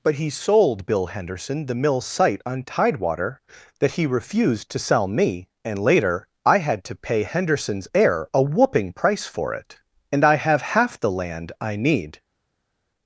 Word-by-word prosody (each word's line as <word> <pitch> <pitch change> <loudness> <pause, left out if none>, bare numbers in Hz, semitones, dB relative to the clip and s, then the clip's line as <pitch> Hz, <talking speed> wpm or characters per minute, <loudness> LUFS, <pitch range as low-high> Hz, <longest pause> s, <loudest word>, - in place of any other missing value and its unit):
"But 155 - +2
he 155 +1 -4
sold 160 - +3
Bill 90 - 0
Henderson 95 - -7
the 125 - -3
mill 130 0 +1
site 100 -3 +1
on 130 +1 -6
tidewater 220 - -1 0.4
that - - +2
he 170 -5 -1
refused 125 - -1
to - - -4
sell 100 - +2
me, 95 -3 -1 0.2
and 110 -3 -5
later 100 - +2 0.2
I - - +7
had - - -2
to - - -9
pay 110 -2 -2
Henderson's 145 - -2
heir - - +3
a 135 - +5
whooping 140 - +2
price 200 - 0
for - - -5
it. - - -12 0.3
And 140 +1 +1
I 150 0 +7
have 150 0 +2
half 240 +3 +1
the - - 0
land 85 -3 -7
I 110 -2 -4
need." 115 - -1
130 Hz, 170 wpm, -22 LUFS, 100-155 Hz, 0.4 s, I